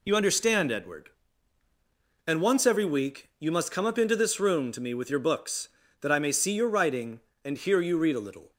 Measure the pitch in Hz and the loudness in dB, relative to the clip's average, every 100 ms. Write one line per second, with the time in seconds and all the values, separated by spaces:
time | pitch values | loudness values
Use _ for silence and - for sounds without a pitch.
0 | - 208 196 - 226 214 151 107 92 80 | 2 2 2 2 2 2 0 -2 -6 -16
1 | - _ _ _ _ _ _ _ _ _ | -18 _ _ _ _ _ _ _ _ _
2 | _ _ - 160 196 262 247 208 196 143 | _ _ -4 0 2 4 4 4 0 0
3 | 135 - - _ 151 170 165 185 214 233 | -2 -8 -20 _ -2 -2 -2 -2 -2 0
4 | 220 220 214 - 202 165 127 120 123 120 | 0 2 0 0 0 2 -2 -6 -6 -6
5 | 123 143 156 143 - - - _ _ _ | -2 -2 0 -2 -4 -10 -10 _ _ _
6 | 147 147 147 139 190 208 233 208 170 127 | 0 0 2 0 0 0 0 2 2 0
7 | 117 113 _ _ 139 143 185 196 175 170 | -6 -12 _ _ -8 -6 2 2 2 2
8 | 160 127 101 95 - | 2 0 -6 -14 -20